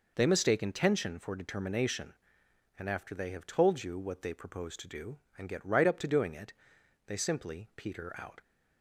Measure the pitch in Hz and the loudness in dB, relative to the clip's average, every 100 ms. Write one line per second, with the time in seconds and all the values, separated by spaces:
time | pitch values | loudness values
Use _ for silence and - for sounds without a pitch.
0 | _ - 127 185 - 110 101 - 190 208 | _ 2 4 6 4 4 2 2 4 4
1 | 90 85 - 95 90 104 95 107 127 - | 0 -6 -6 -6 -6 -4 -2 0 0 -2
2 | - _ _ _ _ _ _ - 95 98 | -10 _ _ _ _ _ _ -10 -4 -4
3 | - 95 92 90 - - 185 156 98 87 | -6 -8 -6 -6 -4 4 4 4 -6 -6
4 | 95 90 90 82 95 87 85 - 95 76 | -6 -6 -6 -8 -8 -8 -8 -10 -12 -10
5 | 90 143 _ - 95 90 95 110 175 170 | -10 -12 _ -12 -8 -8 2 6 6 4
6 | 147 147 92 76 101 - _ _ _ _ | 2 2 2 -4 -14 -18 _ _ _ _
7 | - 104 - 160 85 82 110 - 107 92 | -8 -2 0 0 -2 -8 -10 -8 -8 -6
8 | 85 - - - _ _ _ _ | -8 -10 -12 -16 _ _ _ _